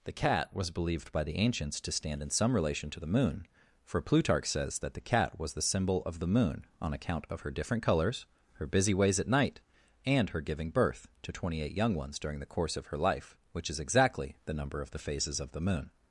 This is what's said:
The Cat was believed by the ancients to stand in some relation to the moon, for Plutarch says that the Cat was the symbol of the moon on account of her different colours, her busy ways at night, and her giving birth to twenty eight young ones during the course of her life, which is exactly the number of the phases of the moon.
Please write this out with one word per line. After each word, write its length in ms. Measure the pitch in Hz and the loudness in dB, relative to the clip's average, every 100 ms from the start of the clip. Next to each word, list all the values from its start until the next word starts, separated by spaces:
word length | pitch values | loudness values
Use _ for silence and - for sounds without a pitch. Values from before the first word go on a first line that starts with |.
The 80 | - | -8
Cat 380 | - 151 104 - | -2 2 2 0
was 200 | 95 87 | -4 -4
believed 400 | 87 85 82 - | -2 0 0 -2
by 120 | 82 | -2
the 140 | 76 80 | -2 2
ancients 420 | 117 117 73 - | 2 0 -4 -6
to 100 | - | -6
stand 320 | - 78 73 | -4 -4 -4
in 80 | 73 | -2
some 240 | - 113 | 0 2
relation 340 | 120 76 - 76 | 4 2 -2 -6
to 100 | 78 | -8
the 60 | |
moon, 420 | 78 113 113 69 87 _ _ _ | 0 2 2 0 -10 _ _ _
for 160 | - 87 | -4 -4
Plutarch 460 | - 151 160 78 - | 4 2 4 2 2
says 320 | 76 69 - | -2 -2 -4
that 160 | 69 | -6
the 60 | - | -8
Cat 380 | - 117 92 - | 0 2 2 -2
was 140 | 80 | -6
the 80 | - | -2
symbol 400 | - 95 92 92 - | -2 0 2 0 -2
of 100 | 85 | -4
the 100 | 85 | 2
moon 380 | 113 95 64 - _ | 4 2 0 -12 _
on 100 | 80 | -4
account 340 | 71 - 80 - | -4 -4 -4 -4
of 120 | - | -8
her 100 | 78 | -6
different 320 | 71 76 113 | -6 -2 0
colours, 420 | 127 85 85 127 - _ _ | 4 4 4 -2 -12 _ _
her 120 | - | -8
busy 300 | 78 95 98 | 0 2 4
ways 240 | 95 98 95 | 6 4 4
at 80 | 82 | 2
night, 340 | 135 127 - _ _ _ _ | 2 2 -2 _ _ _ _
and 280 | 131 135 95 | 2 2 2
her 100 | 85 | 0
giving 300 | 73 76 82 | -2 -2 0
birth 360 | 127 92 - - _ | 2 2 0 -16 _
to 100 | - | -12
twenty 300 | - 92 80 | -6 -4 -2
eight 140 | 76 | -2
young 180 | 92 117 | 0 0
ones 240 | 85 69 73 | 0 -4 -6
during 220 | 78 73 | -6 -6
the 80 | 71 | -6
course 280 | - 80 | -2 -2
of 120 | - - | -2 -6
her 100 | 73 | 0
life, 400 | 90 69 - - _ | 2 0 -6 -20 _
which 180 | 87 82 | -6 -6
is 100 | 78 | -6
exactly 560 | 71 117 131 - 69 - | 2 4 4 2 -8 -8
the 100 | - | -6
number 260 | 78 69 73 | -4 -4 -4
of 80 | 71 | -6
the 100 | 73 | -6
phases 400 | - 71 78 71 | -4 -4 -4 -4
of 120 | 69 | -6
the 100 | - | -2
moon. 300 | 90 85 - _ _ | 0 0 -2 _ _